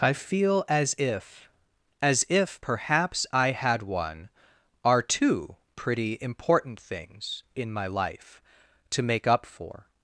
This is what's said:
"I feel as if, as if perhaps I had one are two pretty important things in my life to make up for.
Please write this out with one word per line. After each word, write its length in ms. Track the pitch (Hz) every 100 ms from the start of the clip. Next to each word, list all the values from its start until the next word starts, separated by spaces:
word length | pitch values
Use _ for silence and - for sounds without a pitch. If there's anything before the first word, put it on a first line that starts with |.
"I 100 | 131
feel 520 | 143 - 190 196 196 -
as 280 | 151 143 -
if, 540 | 135 101 - - - _ _ _ _ _
as 240 | 143 131 -
if 320 | 190 185 -
perhaps 640 | - 117 - 151 180 - -
I 180 | 131 131
had 300 | 127 127 117
one 480 | 101 92 80 80 82 _ _ _ _ _
are 200 | 120 123
two 560 | - - 285 110 71 - _ -
pretty 420 | - 117 110 113
important 580 | 127 120 - 165 135 110
things 640 | - 92 80 - - - _
in 160 | - 113
my 140 | 107 95
life 520 | 98 90 87 - - _ _ _ _ _
to 100 | -
make 260 | 120 113 123
up 160 | 120
for. 440 | - - 85 - _ _